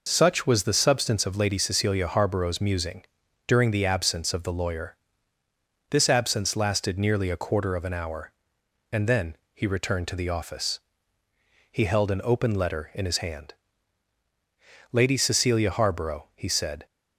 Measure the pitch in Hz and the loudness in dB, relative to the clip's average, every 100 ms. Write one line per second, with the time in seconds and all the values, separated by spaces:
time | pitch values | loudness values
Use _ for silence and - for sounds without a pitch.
0 | - - 165 - - 113 110 101 - 139 | -2 4 4 4 2 2 2 2 2 2
1 | - 107 - 98 104 98 - 95 104 98 | 0 0 -2 0 0 0 0 0 0 0
2 | 87 110 101 92 87 85 101 95 87 - | 0 2 2 0 -2 -2 -2 0 -2 -8
3 | _ _ _ _ - 123 120 104 95 92 | _ _ _ _ 2 4 4 2 2 2
4 | - 85 - 90 87 87 87 82 82 _ | 0 -2 -4 -4 -4 -4 -4 -4 -10 _
5 | _ _ _ _ _ _ _ _ _ 147 | _ _ _ _ _ _ _ _ _ 2
6 | - 127 117 110 98 107 104 101 - 92 | 4 2 2 -2 -2 -2 0 0 -2 0
7 | 104 104 95 85 - 107 101 90 90 87 | 0 2 0 -2 0 0 0 -2 -4 -6
8 | 82 78 - _ _ _ _ _ _ 110 | -6 -8 -12 _ _ _ _ _ _ -2
9 | 104 123 85 - _ _ 107 95 - 95 | 2 2 0 -10 _ _ -2 -2 -2 -2
10 | 87 90 87 85 - - - - _ _ | -2 -4 -4 -4 -6 -8 -6 -8 _ _
11 | _ _ _ _ _ _ _ - 98 107 | _ _ _ _ _ _ _ -2 2 2
12 | 101 95 - 120 123 101 87 80 76 - | 2 0 0 0 2 0 -2 -4 -8 -6
13 | 92 - 90 73 73 - _ _ _ _ | -4 -2 -4 -10 -14 -20 _ _ _ _
14 | _ _ _ _ _ _ - - - 117 | _ _ _ _ _ _ -20 -20 -2 2
15 | 127 135 - 117 127 113 104 104 107 87 | 4 4 2 2 2 4 2 2 0 0
16 | 80 76 - _ 95 - 80 76 - _ | -6 -8 -12 _ -4 -4 -4 -8 -16 _
17 | _ | _